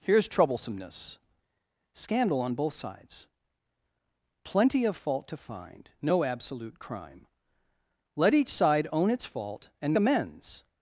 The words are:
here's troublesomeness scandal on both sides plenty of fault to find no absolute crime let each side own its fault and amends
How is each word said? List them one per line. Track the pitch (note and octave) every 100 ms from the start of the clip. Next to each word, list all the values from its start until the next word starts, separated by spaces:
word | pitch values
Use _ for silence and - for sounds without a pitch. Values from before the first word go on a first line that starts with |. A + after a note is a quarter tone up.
here's | - G#3+ G3+
troublesomeness | - D#3 A#2+ - G2 F#2 - - - _ _ _ _ _ _ _
scandal | - - A#3 A3+ C#3
on | B2
both | B2 D3+
sides | - A2+ F#2+ - - - _ _ _ _ _ _ _ _ _ _ _
plenty | - F#3+ B3 C4+
of | A#3 F3+
fault | - C#3 -
to | D#3
find | - G2+ E2+ F2 - _
no | D3 F3+
absolute | C#3 B2 - B2+ A2+ -
crime | - G#2+ D#2 C2+ - _ _ _ _ _ _ _ _
let | - F3+
each | D4 C4+
side | - E3+ D3+ D3+
own | D#3 G3
its | B3
fault | - B2 G#2 G#2 - _
and | D3 D#3
amends | G#3 C4+ F#2+ D#2 - - _ _